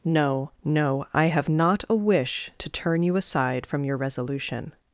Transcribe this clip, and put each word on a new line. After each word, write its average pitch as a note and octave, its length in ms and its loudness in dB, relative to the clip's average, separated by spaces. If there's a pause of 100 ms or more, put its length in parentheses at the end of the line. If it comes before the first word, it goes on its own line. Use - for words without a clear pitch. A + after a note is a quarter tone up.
No, C#3+ 460 2 (160)
no, D3 480 2
I D#3 120 4
have D#3+ 260 0
not E3 400 2
a A3+ 60 4
wish G3+ 640 0
to - 100 -10
turn E3 340 -2
you F3 140 2
aside B2+ 480 -2
from C#3+ 220 -4
your C#3 120 -2
resolution. C3+ 800 -6 (180)